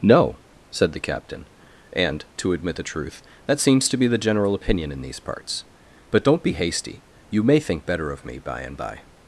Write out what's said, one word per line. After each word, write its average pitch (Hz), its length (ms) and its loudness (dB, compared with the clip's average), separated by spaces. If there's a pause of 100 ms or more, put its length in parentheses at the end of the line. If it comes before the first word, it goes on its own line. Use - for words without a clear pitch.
No,' 104 380 6 (300)
said 82 240 0
the - 60 -10
captain,' - 480 -8 (460)
and, 76 320 -2 (120)
to 90 160 0
admit 82 240 -4
the 82 80 -8
truth, - 400 -10 (240)
that 143 120 0
seems 135 300 4
to 131 80 0
be 127 100 4
the 117 100 2
general 104 380 2
opinion 87 360 -2
in 67 100 -10
these 65 180 -10
parts. - 460 -10 (460)
But 107 120 2
don't 160 200 4
be - 100 0
hasty; - 520 -6 (240)
you 104 140 0
may 143 160 6
think 85 260 -4
better 80 260 -4
of 69 140 -12
me 62 140 -12
by 62 220 -10
and 65 160 -12
by.' 53 240 -10 (260)